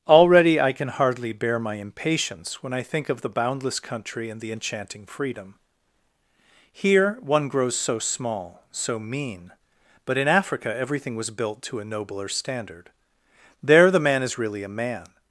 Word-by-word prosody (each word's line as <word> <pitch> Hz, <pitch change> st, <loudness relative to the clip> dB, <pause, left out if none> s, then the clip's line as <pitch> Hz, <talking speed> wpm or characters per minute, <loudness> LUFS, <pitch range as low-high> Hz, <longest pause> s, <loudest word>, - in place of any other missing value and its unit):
'Already 170 Hz, 0 st, +9 dB
I 135 Hz, -, +3 dB
can 140 Hz, +2 st, -5 dB
hardly 125 Hz, -2 st, -1 dB
bear 115 Hz, +2 st, -2 dB
my 110 Hz, -2 st, -5 dB
impatience 105 Hz, +10 st, -4 dB
when 130 Hz, -1 st, -8 dB
I 130 Hz, -, -2 dB
think 150 Hz, +3 st, -5 dB
of -, -, -3 dB
the -, -, -5 dB
boundless 130 Hz, +2 st, -2 dB
country 115 Hz, 0 st, -9 dB
and 110 Hz, 0 st, -13 dB
the 110 Hz, -1 st, -8 dB
enchanting 105 Hz, -2 st, -8 dB
freedom. 105 Hz, -6 st, -8 dB, 1.2 s
Here 195 Hz, +2 st, +3 dB
one 150 Hz, -, +1 dB
grows 125 Hz, -2 st, 0 dB
so 115 Hz, -1 st, -1 dB
small, 100 Hz, -, -4 dB
so 115 Hz, -, -3 dB
mean; 110 Hz, -6 st, -8 dB, 0.5 s
but 130 Hz, 0 st, -2 dB
in 135 Hz, +1 st, +1 dB
Africa 195 Hz, +5 st, +2 dB
everything 135 Hz, -1 st, -4 dB
was 115 Hz, 0 st, -4 dB
built 110 Hz, -1 st, -6 dB
to -, -, -7 dB
a 105 Hz, -, -11 dB
nobler 105 Hz, -2 st, -8 dB
standard. 100 Hz, -9 st, -6 dB, 0.7 s
There 165 Hz, +6 st, +9 dB
the 185 Hz, -, +5 dB
man 140 Hz, -4 st, +2 dB
is 125 Hz, 0 st, -4 dB
really 105 Hz, -4 st, -5 dB
a 100 Hz, -, -10 dB
man. 115 Hz, -2 st, -6 dB
120 Hz, 165 wpm, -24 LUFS, 110-140 Hz, 1.2 s, Already